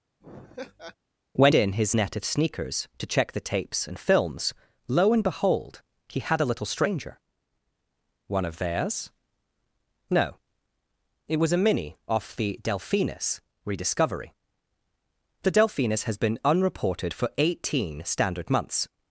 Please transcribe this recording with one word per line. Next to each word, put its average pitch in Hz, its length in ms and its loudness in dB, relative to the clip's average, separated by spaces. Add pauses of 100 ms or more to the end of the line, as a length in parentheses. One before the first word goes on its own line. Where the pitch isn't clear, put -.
(1400)
When 139 180 6
in 101 200 4
his 107 220 0
net 107 220 0
of - 80 -6
sneakers - 640 -4 (100)
to - 80 -6
check - 280 0
the 104 80 -2
tapes - 480 -4
and 87 100 -10
films, 90 540 0 (340)
lo 175 240 4
and 233 100 4
behold, 165 600 0 (260)
he - 140 -4
had 160 180 0
a 147 60 4
little 117 200 -2
stranger." - 540 -2 (1080)
"One 95 180 0
of 82 120 -6
theirs?" 95 540 -2 (1000)
"No. 131 280 2 (920)
It 156 140 0
was 160 100 2
a 175 60 4
mini 151 400 0 (100)
off - 300 -2
the 104 260 -2
Delphinus - 760 -2 (240)
Rediscovery. 95 680 -2 (1080)
The 190 80 2
Delphinus 147 520 2
has 107 140 -4
been 113 280 0
unreported 143 680 0
for - 240 -4
eighteen 104 680 -2
standard 87 440 -2
months!" - 380 -2 (240)